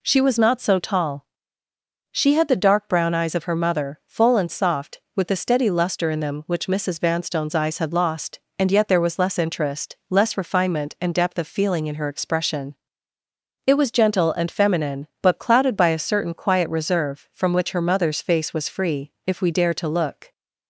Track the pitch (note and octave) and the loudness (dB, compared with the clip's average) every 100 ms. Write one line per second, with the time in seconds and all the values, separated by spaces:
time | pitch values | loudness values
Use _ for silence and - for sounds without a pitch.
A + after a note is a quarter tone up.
0 | - C4+ C4+ A3+ A3 B3 - F#3 - F#3+ | 2 2 2 4 2 2 0 0 0 -2
1 | D#3+ C#3 _ _ _ _ _ _ _ _ | -2 -4 _ _ _ _ _ _ _ _
2 | _ - C#4 D4 E4 G#3 G3 G3+ _ F3 | _ -2 2 2 2 2 4 2 _ 0
3 | E3+ E3+ E3 E3+ - E3+ E3+ D#3+ C#3 - | 2 0 0 -2 -2 -2 0 -2 -4 -8
4 | _ - A#3 A#3 E3+ - F#3 D3 - - | _ 2 2 4 0 -2 0 0 -6 -18
5 | _ - F3+ F#3+ - B3+ A#3 F3 F3+ - | _ -4 -2 -2 0 2 2 0 -2 -2
6 | E3 D#3 D3+ D3 D3+ E3+ - F#3+ - E3 | -2 -2 -4 -6 -4 -4 -2 -2 -2 -2
7 | E3+ E3+ - E3 D3+ D#3+ D#3 - D#3 E3+ | 0 0 -2 -4 -2 -2 -2 -2 -2 0
8 | F3 D#3+ - - _ - F#3+ G3 G#3+ F3+ | -2 -4 -10 -16 _ -2 2 2 4 2
9 | E3+ - F#3 - E3 - D3 D3 - - | 2 0 -2 0 -4 -2 -4 -4 -12 -16
10 | _ F#3 A3 - F3 F#3 F#3 D#3+ D3 - | _ 2 2 -2 -2 0 0 -2 -4 -4
11 | F3 F3 F3 - D#3 - G3 E3+ D#3 D3 | -2 0 0 -2 -6 -2 0 0 -2 -4
12 | D3 C#3+ - D#3+ - D3 C3+ - _ _ | -6 -6 -4 -2 -2 -4 -8 -14 _ _
13 | _ _ _ _ _ _ - C#4 C4+ - | _ _ _ _ _ _ 2 2 2 4
14 | G#3+ G#3 E3 - E3+ - G3+ F3 D3 C#3 | 2 4 0 0 -4 0 2 2 -2 -6
15 | D3 _ F#3 - - A#3+ C4+ F#3+ E3+ D#3+ | -10 _ 0 0 2 2 2 2 0 0
16 | - G#3 E3+ E3 - F#3 E3 D#3+ D#3 F3 | -2 -2 -2 -4 0 0 0 -2 -2 -2
17 | D3 C#3 _ _ F3+ F3 F3+ F3+ E3+ F#3+ | -2 -8 _ _ 0 0 0 -2 0 0
18 | D#3+ D3+ - E3 D#3 D#3+ - - F#3 C#3 | 0 -2 0 -2 0 -6 -6 -4 -2 -2
19 | C#3 _ - F#3 F3 E3+ F3 E3 D#3 E3+ | -6 _ -6 -2 0 2 0 0 -2 -2
20 | D#3 - - _ _ _ | -2 -6 -20 _ _ _